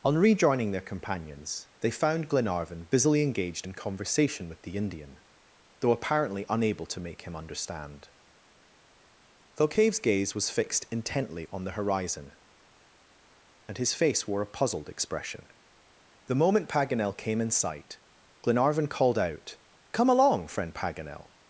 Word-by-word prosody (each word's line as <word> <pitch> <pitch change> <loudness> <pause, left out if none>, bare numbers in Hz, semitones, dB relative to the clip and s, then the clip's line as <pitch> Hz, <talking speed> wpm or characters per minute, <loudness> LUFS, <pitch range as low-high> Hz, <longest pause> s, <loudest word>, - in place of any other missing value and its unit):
On 140 +3 +4
rejoining 150 - +5
their 95 -1 -3
companions, 85 -6 -7
they 115 - +1
found 155 +6 0
Glenarvan 90 - -1
busily 150 +3 +5
engaged 95 - -2
in 95 - -10
conversation 105 - -1
with 80 0 -15
the 85 - -9
Indian, 80 -10 -7 0.6
though 120 - +4
apparently 120 -4 0
unable 110 -6 0
to 90 - -6
make 85 -2 -11
him 85 - -11
understand. 75 -2 -9 1.5
Thalcave's 215 +8 +4
gaze 100 - +1
was 105 - 0
fixed - - 0
intently 115 - -4
on 95 -1 -7
the 95 -2 -7
horizon, 95 -8 -2 1.3
and - - -10
his 125 -1 +2
face 155 -9 +2
wore 100 0 -1
a 105 0 -8
puzzled - - -2
expression. - - -5 0.8
The 125 - -1
moment 190 +8 +4
Paganel 125 -9 0
came 110 0 -2
in 115 0 -1
sight, 80 -9 0 0.5
Glenarvan 145 +6 +3
called 125 -4 +2
out: 85 -7 -3 0.4
"Come 235 +3 +4
along, 260 +2 +6
friend - - -5
Paganel. - - -8
105 Hz, 135 wpm, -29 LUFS, 90-145 Hz, 1.5 s, along